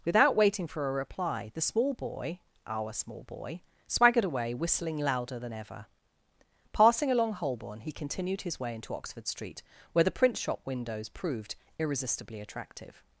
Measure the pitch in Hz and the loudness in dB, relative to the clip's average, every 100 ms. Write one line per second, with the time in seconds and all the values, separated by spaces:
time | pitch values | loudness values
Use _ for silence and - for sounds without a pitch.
0 | - 196 277 214 208 208 170 160 139 135 | 2 4 6 6 4 4 -6 -2 -2 -2
1 | 135 - 175 117 107 160 - 220 269 262 | -4 -4 -4 -4 -6 -4 0 2 2 0
2 | 120 110 120 175 _ _ - 110 110 107 | -6 -4 -6 -8 _ _ -6 -4 -4 -6
3 | - 110 117 104 110 175 _ _ _ - | -8 -10 -10 -10 -8 -10 _ _ _ 6
4 | 240 240 196 135 117 123 165 - 165 156 | 8 8 2 0 -2 -2 0 0 -2 0
5 | 147 127 123 123 120 110 107 104 104 _ | 0 0 -2 -6 -6 -8 -8 -12 -14 _
6 | _ _ _ _ _ _ _ - 220 233 | _ _ _ _ _ _ _ 6 6 6
7 | 277 240 226 190 151 120 110 107 139 - | 2 2 2 -2 -4 -4 -8 -8 -8 -6
8 | 143 - 180 190 180 - 123 113 - 90 | -6 -2 -2 -2 -4 -4 -4 -6 -6 -6
9 | - - - - 101 - _ - - 170 | -6 -8 -8 -8 -10 -10 _ -20 0 4
10 | 165 - 254 - - - - 127 117 110 | 4 4 2 2 -4 -4 -4 -4 -4 -6
11 | 110 - 175 117 104 - _ - 156 139 | -8 -6 -4 -4 -6 -14 _ -6 -2 -2
12 | 131 - 104 110 104 123 110 - 87 - | -2 -6 -6 -10 -8 -10 -10 -14 -16 -16
13 | _ _ | _ _